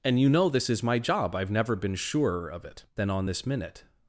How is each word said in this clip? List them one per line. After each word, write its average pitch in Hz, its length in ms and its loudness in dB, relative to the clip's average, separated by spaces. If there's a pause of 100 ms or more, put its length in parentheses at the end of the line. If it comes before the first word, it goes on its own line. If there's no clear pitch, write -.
And 127 160 2
you 135 100 6
know 170 200 4
this 127 200 0
is 113 120 0
my 117 180 0
job; 120 360 -2
I've 95 160 -2
never 113 240 2
been 95 200 -2
surer 92 540 -2
of 82 160 -12
it - 200 -18 (100)
than 101 140 0
on 95 180 0
this 95 200 -4
minute." 123 380 -6 (240)